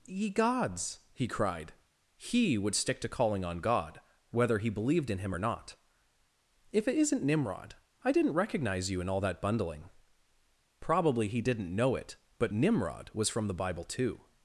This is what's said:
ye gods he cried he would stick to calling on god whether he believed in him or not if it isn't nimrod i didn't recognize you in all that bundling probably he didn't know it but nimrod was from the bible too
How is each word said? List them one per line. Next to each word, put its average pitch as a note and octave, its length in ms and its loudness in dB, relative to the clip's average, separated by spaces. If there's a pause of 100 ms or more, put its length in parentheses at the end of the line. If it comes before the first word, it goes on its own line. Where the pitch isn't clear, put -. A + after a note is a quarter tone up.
ye F#3+ 240 -4
gods A3 680 -2 (140)
he B2 140 -2
cried E2+ 460 -2 (440)
he A3 400 2
would G2+ 180 0
stick - 260 -2
to A2+ 80 -6
calling G#2 360 0
on E2+ 160 -4
god F#2 400 -2 (300)
whether A#2 260 2
he A2 120 0
believed A#2+ 400 0
in F#2+ 100 -2
him F#2+ 160 -4
or E2+ 60 -4
not G#2 360 -6 (960)
if G#3+ 160 0
it B3+ 100 2
isn't D4 280 2
nimrod C3+ 500 0 (300)
i B3+ 80 2
didn't D#4 220 4
recognize A#2 560 0
you F#2 100 0
in F2+ 80 -2
all F#2+ 140 0
that F#2 200 -2
bundling F#2+ 480 -2 (920)
probably D3+ 480 4
he A2+ 140 0
didn't G#2+ 320 0
know A#2 220 2
it - 200 -10 (220)
but G#2+ 160 2
nimrod G#2+ 600 2
was G#2+ 160 0
from G#2+ 180 -2
the G2 60 -2
bible F2 300 -4
too - 420 -4 (180)